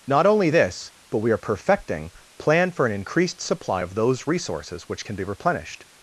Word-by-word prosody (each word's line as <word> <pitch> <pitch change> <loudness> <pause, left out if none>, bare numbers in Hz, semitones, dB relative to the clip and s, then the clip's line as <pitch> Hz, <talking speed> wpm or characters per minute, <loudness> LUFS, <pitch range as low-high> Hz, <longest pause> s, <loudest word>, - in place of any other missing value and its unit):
Not 140 +6 +5
only 205 -4 +6
this, 150 - +2 0.2
but - - 0
we - - +1
are - - +4
perfecting 80 +2 -1 0.3
plan 175 +4 +4
for 165 -6 +1
an 110 - -2
increased 170 - -1
supply 95 -1 -2
of 90 +1 -6
those 120 +3 +1
resources 170 +3 -4
which - - -8
can 100 - -9
be 95 - -5
replenished. 100 0 -4
135 Hz, 190 wpm, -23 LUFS, -, 0.3 s, only